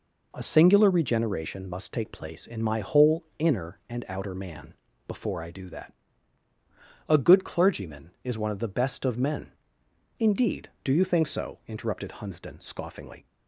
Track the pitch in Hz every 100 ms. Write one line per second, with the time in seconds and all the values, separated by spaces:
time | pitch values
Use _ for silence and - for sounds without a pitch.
0 | _ _ _ - - 156 175 202 208 175
1 | 147 113 113 87 80 98 92 92 - 120
2 | 110 - 80 85 - 113 113 110 107 147
3 | 151 160 _ - 160 110 85 - _ 120
4 | - 95 98 92 92 82 71 - _ _
5 | - - 110 90 82 90 92 76 - _
6 | _ _ _ _ _ _ _ _ - -
7 | - 156 123 185 - - 185 - 85 73
8 | 78 _ 127 110 107 98 107 101 131 -
9 | 131 117 139 127 - _ _ _ _ _
10 | _ _ 220 196 240 69 - _ - 147
11 | 185 170 156 - 67 - - 110 113 -
12 | 92 - 101 92 87 73 - - 80 -
13 | 67 64 _ _